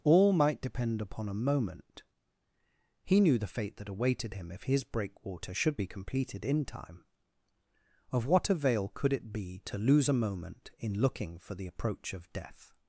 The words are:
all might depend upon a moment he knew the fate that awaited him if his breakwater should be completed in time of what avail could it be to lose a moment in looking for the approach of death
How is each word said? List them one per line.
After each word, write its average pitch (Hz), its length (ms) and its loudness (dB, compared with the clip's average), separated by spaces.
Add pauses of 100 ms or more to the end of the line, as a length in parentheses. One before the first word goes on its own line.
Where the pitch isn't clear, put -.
all 190 300 8
might 151 280 2
depend 117 400 -2
upon 107 280 -6
a 98 40 -4
moment 120 680 -2 (1000)
he 196 160 4
knew 165 180 6
the 104 100 -4
fate - 300 -8
that 101 120 -10
awaited 113 440 -2
him 87 180 -8
if 90 120 -10
his 131 200 0
breakwater 98 720 -6
should 147 260 0
be 95 100 -2
completed 101 600 -6
in 143 200 0
time - 400 -12 (1040)
of 120 160 0
what 175 220 2
avail 131 400 2
could - 240 0
it 117 200 -6
be 95 320 -6
to - 140 -6
lose 139 300 4
a 143 40 2
moment 98 680 -4
in 104 220 -2
looking 85 380 -2
for - 160 -12
the 92 120 -8
approach - 480 -6
of 85 200 -12
death - 420 -12 (140)